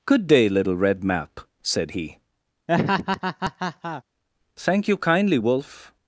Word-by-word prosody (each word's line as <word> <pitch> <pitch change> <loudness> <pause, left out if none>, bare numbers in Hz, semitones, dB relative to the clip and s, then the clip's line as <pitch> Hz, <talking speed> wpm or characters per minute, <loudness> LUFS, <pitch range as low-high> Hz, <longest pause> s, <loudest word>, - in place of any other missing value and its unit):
"Good 280 -7 +4
day, 125 -10 +6
Little 95 -1 +1
Red 100 +1 0
Map," 90 -6 -3 0.2
said - - -1
he. 80 - -9 2.4
"Thank 200 +4 0
you 205 - +3
kindly, 180 0 +3
wolf." 125 +4 -2
125 Hz, 110 wpm, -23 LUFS, -, 2.4 s, day